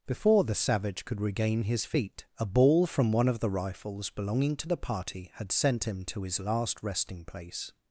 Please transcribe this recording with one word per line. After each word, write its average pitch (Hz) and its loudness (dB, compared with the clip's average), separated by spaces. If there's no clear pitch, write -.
Before 208 4
the 110 0
savage 104 0
could 104 -4
regain 110 0
his 113 -2
feet, - -4
a 110 0
ball 139 6
from 120 2
one 120 4
of 117 0
the 107 0
rifles 98 -4
belonging 127 -2
to 160 -8
the 170 0
party 92 -6
had 101 -8
sent 123 0
him 95 -4
to - -6
his 92 -4
last 110 -2
resting 92 -6
place. - -10